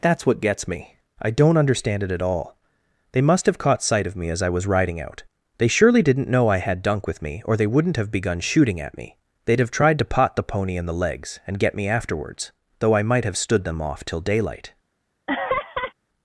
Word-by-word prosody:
"That's 170 0 +2
what 130 -3 +2
gets 105 -2 -1
me. - - -9 0.2
I 105 - -1
don't 150 +8 +5
understand 125 -8 +1
it 100 -2 -4
at 90 0 -3
all. 90 -2 -3 0.5
They 130 - +2
must 170 +6 +4
have 205 -4 +2
caught 135 -3 +2
sight 105 -5 +2
of 90 - -9
me 85 -2 -5
as 80 - -4
I 90 - +1
was 90 +1 -2
riding 95 -4 0
out. 75 - -13 0.3
They 115 - +4
surely 225 - +7
didn't 135 - +2
know 125 -1 +3
I 100 -3 +3
had 90 0 -3
Dunk 100 0 -1
with - - -7
me 75 +8 -9
or 110 - +1
they 110 -1 +1
wouldn't 155 - +1
have 105 -2 -2
begun 90 -4 -3
shooting 105 - +2
at 70 - -11
me. - - -15 0.3
They'd 115 - +3
have 125 -3 +2
tried 150 +5 +3
to - - +1
pot 130 0 +1
the - - -1
pony 95 -3 -4
in 85 -1 -5
the 85 0 -5
legs 90 - -5
and 100 +1 -7
get - - +1
me 100 -1 -4
afterwards, 115 +1 -4 0.3
though 110 0 +4
I 105 - +2
might 120 +2 +1
have 100 -4 -3
stood 110 -5 +1
them 80 -3 -6
off 75 -3 -7
till 80 - -6
daylight." 105 +6 -3
105 Hz, 230 wpm, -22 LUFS, 90-130 Hz, 0.5 s, surely